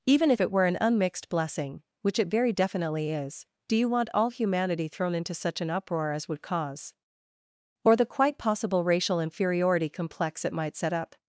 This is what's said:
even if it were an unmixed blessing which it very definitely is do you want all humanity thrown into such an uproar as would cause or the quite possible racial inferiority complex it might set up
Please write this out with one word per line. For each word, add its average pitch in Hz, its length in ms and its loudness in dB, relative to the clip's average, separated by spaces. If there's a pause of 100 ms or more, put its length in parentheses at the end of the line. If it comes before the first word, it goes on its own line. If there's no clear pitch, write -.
even 294 260 4
if 233 100 4
it 190 120 0
were 190 140 4
an 180 140 2
unmixed 214 500 0
blessing 156 540 -4 (180)
which 196 180 0
it 185 80 0
very 226 240 0
definitely 165 600 -2
is 143 340 -8 (220)
do 220 80 2
you 240 120 2
want 240 280 -2
all 226 140 2
humanity 185 580 -2
thrown 180 260 -2
into 170 220 -4
such - 260 -4
an 160 80 -2
uproar 160 420 -2
as 151 160 -6
would 151 140 -6
cause 147 540 -6 (880)
or 226 140 6
the 233 80 4
quite 277 320 0
possible 190 480 0
racial 175 340 2
inferiority 175 680 0
complex - 560 -6
it - 80 -2
might 156 240 -4
set 165 160 -2
up 165 240 -6 (180)